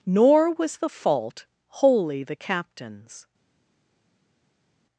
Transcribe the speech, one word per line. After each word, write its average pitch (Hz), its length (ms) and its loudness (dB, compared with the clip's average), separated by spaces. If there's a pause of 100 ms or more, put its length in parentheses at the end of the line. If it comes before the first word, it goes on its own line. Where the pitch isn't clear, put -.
Nor 285 480 4
was 320 240 -6
the 311 120 -6
fault 123 560 -4 (220)
wholly 170 560 0
the 151 140 -12
captain's. 117 920 -10 (1700)